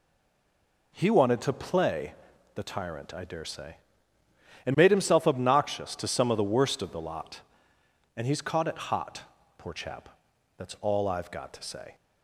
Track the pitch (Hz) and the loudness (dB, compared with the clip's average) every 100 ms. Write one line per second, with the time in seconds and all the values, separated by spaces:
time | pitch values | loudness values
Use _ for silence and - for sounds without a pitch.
0 | _ _ _ _ _ _ _ _ _ - | _ _ _ _ _ _ _ _ _ -2
1 | 180 214 123 120 - - - 180 156 80 | 4 6 6 4 0 -4 -2 0 2 -2
2 | 62 - - _ _ - - - 90 78 | -8 -12 -20 _ _ -12 -8 -6 -6 -10
3 | 73 82 90 85 78 - 73 82 _ _ | -12 -12 -10 -10 -12 -12 -14 -16 _ _
4 | _ _ _ _ _ - - 135 185 202 | _ _ _ _ _ -6 0 6 6 6
5 | 180 165 165 127 127 143 - - 76 - | 4 4 4 2 4 4 2 -8 -10 -8
6 | 107 - 120 107 101 117 135 - 92 85 | -4 0 2 2 2 2 2 0 -6 -8
7 | 80 80 - - _ _ _ _ _ _ | -10 -10 -12 -18 _ _ _ _ _ _
8 | _ - 120 147 - 160 160 - - 101 | _ -6 -2 -2 0 -2 -2 -6 -4 -4
9 | - - - _ _ _ 90 80 - 64 | -4 -14 -20 _ _ _ -12 -10 -10 -12
10 | - _ _ _ _ _ 92 - 104 101 | -18 _ _ _ _ _ -16 -6 0 0
11 | 101 90 85 76 67 - - - - - | 0 -2 -6 -12 -12 -14 -14 -14 -16 -20
12 | _ _ | _ _